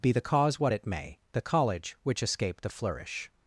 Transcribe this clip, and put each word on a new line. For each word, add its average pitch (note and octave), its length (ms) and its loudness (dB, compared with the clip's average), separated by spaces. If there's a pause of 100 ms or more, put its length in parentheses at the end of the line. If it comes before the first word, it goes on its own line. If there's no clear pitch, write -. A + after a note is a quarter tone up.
Be B2+ 100 4
the A#2+ 100 4
cause D3 380 2
what C#3 140 2
it G#2 140 -2
may, D#2 340 -6 (140)
the A#2+ 80 0
College, A2+ 600 0
which C3 180 0
escaped G2+ 420 -4
the G#2 80 -2
flourish. - 580 -6 (180)